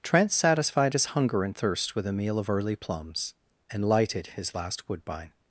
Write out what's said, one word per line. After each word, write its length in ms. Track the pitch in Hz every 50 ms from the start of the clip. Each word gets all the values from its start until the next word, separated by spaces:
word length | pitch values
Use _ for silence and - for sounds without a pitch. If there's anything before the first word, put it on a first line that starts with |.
| -
Trent 280 | - - 170 208 208
satisfied 640 | - - - 165 160 151 147 - - 143 139 135 143
his 120 | 135 -
hunger 380 | - - 147 135 117 113 101 92
and 120 | 98 95
thirst 400 | - - 104 87 - - - -
with 120 | 113 95
a 60 | 101 98
meal 260 | 101 101 107 107 107
of 100 | 101 110
early 260 | 101 98 104 107 107
plums 580 | - - - 92 80 78 80 78 - - - _ _ _ _ _ _ _ _
and 180 | - 104 101
lighted 400 | 104 107 110 113 - - 95 82
his 280 | - - - - - -
last 340 | 92 85 92 - - _ -
Woodbine. 420 | 101 82 - 87 78 80 80 80 _ _ _ _